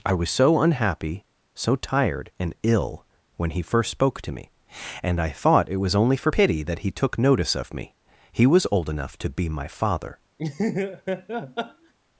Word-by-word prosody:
"I 95 - +2
was 85 -1 -1
so 150 +5 +5
unhappy, 105 - 0 0.3
so - - +1
tired - - -1
and 85 -2 -4
ill, 115 -1 0 0.3
when 85 -1 -3
he 90 +2 -3
first 115 +7 +1
spoke 135 -1 0
to - - -8
me; - - -12 0.5
and 90 -1 0
I 80 - 0
thought 70 - +4
it 95 +1 -2
was 95 - +1
only 115 +6 +4
for 155 +4 +1
pity 155 - +3
that 85 +2 -5
he 100 - -2
took 130 +2 -2
notice 135 +1 +4
of - - -7
me. - - -10 0.4
He 120 +2 +5
was 180 +5 +6
old 90 -6 +1
enough 75 -3 -6
to - - -4
be 85 +5 -3
my 75 -3 -6
father. - - -3
95 Hz, 175 wpm, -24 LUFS, 85-130 Hz, 0.5 s, was